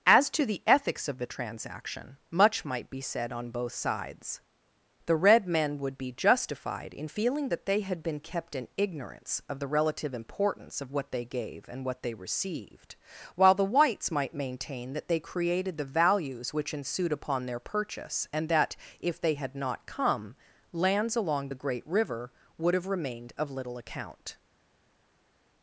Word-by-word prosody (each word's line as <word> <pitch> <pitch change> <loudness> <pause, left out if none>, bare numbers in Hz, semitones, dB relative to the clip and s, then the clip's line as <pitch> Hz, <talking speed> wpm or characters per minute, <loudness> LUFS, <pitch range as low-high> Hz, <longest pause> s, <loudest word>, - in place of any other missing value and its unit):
As 280 - +10
to 295 -4 +2
the 210 -4 -3
ethics 280 - +5
of 140 -3 -4
the 125 - -3
transaction, 120 +2 -7
much 200 +6 +6
might 125 -1 -4
be 135 0 -7
said 120 -2 -3
on 120 0 -6
both 120 0 -3
sides. - - -4 0.6
The 165 - +4
red 200 +5 +8
men 155 -4 +1
would 135 -1 -4
be 130 -1 -6
justified 125 - +2
in 155 - -6
feeling 245 - 0
that - - -3
they 200 +1 +3
had 185 -6 -4
been 155 -3 -2
kept 165 +1 -6
in 130 -3 -5
ignorance 180 -10 -2
of 140 - -4
the 140 - -4
relative 150 -1 +1
importance 150 - -2
of 135 -1 -9
what 140 -1 -2
they 120 -2 -3
gave 120 -2 -6
and 130 +2 -8
what 130 -1 -4
they 120 -2 -2
received, 110 - -4 0.4
while 190 +1 +9
the 195 - +3
whites 245 - +4
might 140 -4 -1
maintain 130 -1 -5
that 150 - -5
they 165 -2 +2
created 175 +1 -1
the 140 -2 -4
values 155 -7 +3
which 150 +1 -2
ensued 150 +4 -1
upon 135 -3 -1
their 120 -1 -4
purchase 210 +10 -3
and 155 +1 -1
that, 160 -2 +3 0.2
if 175 -2 -2
they 160 -2 +3
had 140 -1 -6
not 135 -2 -4
come, 105 +4 0 0.4
lands 200 +7 +2
along 150 -10 0
the 135 - -5
Great 130 -2 -4
River 130 - -1 0.2
would 175 +2 +2
have 185 +1 0
remained 125 -11 -4
of 155 -1 -1
little 130 -2 -6
account. 120 - -9
150 Hz, 175 wpm, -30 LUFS, 130-180 Hz, 0.6 s, As